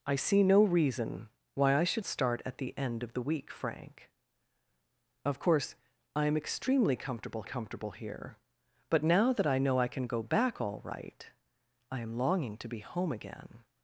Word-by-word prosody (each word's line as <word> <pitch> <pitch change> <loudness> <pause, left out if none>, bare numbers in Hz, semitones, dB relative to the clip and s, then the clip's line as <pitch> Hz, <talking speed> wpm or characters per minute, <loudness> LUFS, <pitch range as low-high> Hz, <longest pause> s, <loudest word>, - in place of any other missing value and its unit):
"I 140 - 0
see 200 +8 +4
no 195 +2 +8
reason 135 - +1 0.2
why 135 0 +4
I 150 - +4
should 205 +4 0
start 120 -8 -1
at 130 -1 -7
the 130 -2 -6
end 125 -3 -3
of 120 - -10
the 125 - -2
week, 150 +2 -3
Frank. - - -9 1.1
Of 140 0 -1
course, 155 -5 +2 0.4
I 150 0 +2
am 150 +1 +2
extremely 215 - +2
comfortable 115 -5 -6
comfortable 115 0 -7
here; - - -10 0.5
but - - +3
now 200 +11 +5
that - - +1
I 135 -2 +3
know 135 -1 +2
I 125 0 +3
can 130 -1 -4
go 115 -2 -2
back 230 - +1
all 105 +1 -4
right - - -10 0.6
I 130 -2 -4
am 115 0 -7
longing 130 - 0
to 120 - -9
be 115 -1 -6
home 175 - -3
again. 110 - -12
135 Hz, 180 wpm, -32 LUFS, 120-170 Hz, 1.1 s, no